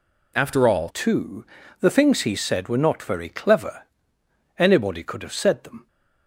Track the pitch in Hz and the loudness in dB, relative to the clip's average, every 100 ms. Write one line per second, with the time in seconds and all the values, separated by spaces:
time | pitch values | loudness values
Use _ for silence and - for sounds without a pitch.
0 | _ _ _ 117 139 135 123 90 85 - | _ _ _ -4 -2 2 2 2 -2 -4
1 | - 170 85 101 - - - _ 180 - | -2 -2 -4 -12 -18 -20 -20 _ 2 4
2 | 294 - 120 95 - 95 92 120 156 - | 2 2 -2 -4 -2 -4 -2 0 0 -2
3 | - 90 85 - - 202 107 - _ _ | -6 -6 -6 -6 2 2 0 -14 _ _
4 | _ _ _ _ _ - 185 175 98 82 | _ _ _ _ _ 0 4 4 2 -6
5 | - 107 - - 202 147 - - _ _ | -10 -12 -12 -2 -2 -2 -10 -20 _ _
6 | _ _ | _ _